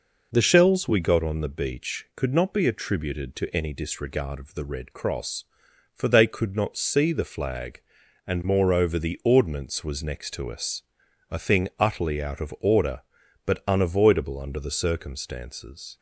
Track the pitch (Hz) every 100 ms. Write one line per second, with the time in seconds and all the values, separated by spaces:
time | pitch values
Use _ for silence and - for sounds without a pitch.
0 | _ _ _ 117 - 175 185 185 - 104
1 | 85 85 80 78 76 71 69 62 - -
2 | - - 127 143 190 214 151 107 - 92
3 | 73 71 65 - - 82 78 71 76 -
4 | 71 76 69 69 69 - 71 67 64 -
5 | 104 65 - - - _ _ _ _ _
6 | 120 117 113 - 107 101 101 - - 143
7 | 160 135 82 - 69 64 62 - _ _
8 | _ _ - 90 92 98 92 90 87 82
9 | 82 80 117 127 92 73 67 - 78 71
10 | 78 71 - - 64 57 - - _ _
11 | _ _ _ 82 - 98 92 - 107 -
12 | 82 73 73 69 76 - 98 110 76 65
13 | _ _ _ _ - 95 - 95 90 95
14 | 110 85 71 69 69 71 71 - 85 82
15 | 71 65 - 65 60 - 57 69 - -